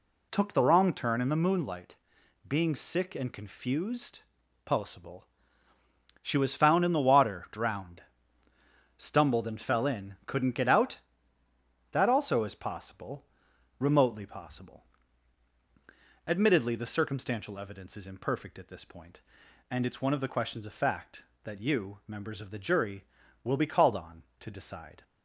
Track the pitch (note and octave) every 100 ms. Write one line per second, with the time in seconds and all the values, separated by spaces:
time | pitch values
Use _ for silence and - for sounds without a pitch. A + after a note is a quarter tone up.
0 | _ _ _ - G3+ D3 B2+ F3 F#3+ -
1 | B2 A#2 B2+ D#3 F3 F#3+ A#2 F2+ F2+ -
2 | _ _ _ _ F#2 D3 E3 C#3+ - F3
3 | F3+ - B2 - G2+ - B2 C#3+ G3+ A#3+
4 | - - _ _ _ _ - B2+ G2+ -
5 | E2+ F2+ _ _ _ _ _ _ _ _
6 | - _ - C#3+ C3+ - D3+ E3+ F3 E3
7 | C3 C#3 A#2+ F2+ - G#2+ A2+ G2+ F2+ E2+
8 | - _ _ _ _ _ _ _ _ _
9 | - D3+ D3 A#2 A2 A2 - A#2+ C3+ A2+
10 | G2 G2 - C3+ B2+ A#2+ B2 E3 B3+ -
11 | _ _ _ _ _ _ _ _ _ D3+
12 | G#3 C4+ C#4+ B2 G#2+ - A2 E2+ - -
13 | F2+ C#3+ _ _ _ _ _ _ C#3 D3
14 | B2+ G#2 G2+ G2 E2 - F#2+ - _ _
15 | _ _ _ _ _ _ _ _ - _
16 | _ _ - F3 G#3+ F3 A#2+ A2+ A#2 -
17 | D3+ C3+ - A#2 G#2 G2 G2+ F#2+ F#2 G#2+
18 | F#2 F#2+ - B2 F#2+ - - F#2 - F2
19 | E2+ - _ - - _ _ B2+ B2 -
20 | C3+ C#3+ - B2+ A2 A#2+ G#2+ - C#3 F2+
21 | - - - _ - G2+ A#2 C3+ G2 G2+
22 | - G#2 G2+ G#2 G#2 G#2+ F#2+ F3 G#2+ G2
23 | _ _ - _ A#2 C3+ D3+ - D3+ G2
24 | E2 E2 _ _ - F#2+ - F2 D#2 -
25 | _ _